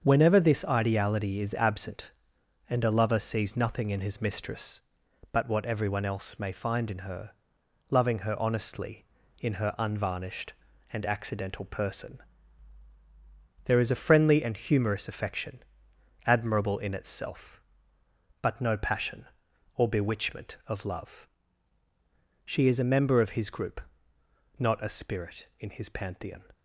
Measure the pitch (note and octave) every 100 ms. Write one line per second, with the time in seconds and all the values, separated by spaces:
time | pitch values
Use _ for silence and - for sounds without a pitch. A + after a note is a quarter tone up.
0 | - C#3 D#3+ G3 E3 C#3+ - B2 A2+ A2
1 | G2+ G#2+ G2+ G2 G2+ - A2+ G#2+ - -
2 | - _ _ _ _ _ _ A#2+ A#2 A2
3 | A2+ A2+ - A2+ G#2 B2 A#2 - G#2 G2
4 | G2+ - G#2+ - - - - - _ _
5 | _ _ - A#2 A#2 G#2+ A#2 A2 G#2 G2
6 | G2+ G2 - - G2 F2+ A#2 A#2 A2+ F#2+
7 | F#2+ F#2 G#2 _ _ _ _ _ _ B2+
8 | A#2+ A2 G#2+ G#2 A2 A2+ - - G2+ G#2
9 | _ _ _ _ B2 F#2+ G#2+ - G#2+ G#2
10 | G2+ F2+ F#2 - - - _ _ _ G#2+
11 | G2+ G#2 - G2+ F#2+ - G2 - G2+ -
12 | - - - _ _ - - - - -
13 | _ - - - _ _ - B2 A#2+ C#3
14 | - D#3 D#3 D3+ A#2 G#2 - C#3+ A#2 G2
15 | - - G2+ - D#3 B2+ - _ _ _
16 | _ _ - A#2+ A2+ G#2+ G#2 G2+ G#2 F#2+
17 | - - - - - - _ _ _ _
18 | _ _ _ _ A#2+ - A#2+ G#2 - G#2
19 | - - - _ _ _ _ - A#2 G#2+
20 | G2+ A2 - - - - - G2+ G#2 F2
21 | - - - _ _ _ _ _ _ _
22 | _ _ _ _ - - C3 B2 B2 C3+
23 | C#3 B2+ A2 - G#2+ - F#2 - - _
24 | _ _ _ _ _ - A#2+ A2 G#2+ -
25 | - F#2+ E2+ - - _ G2+ - G#2+ -
26 | F#2+ F2 G2 - - -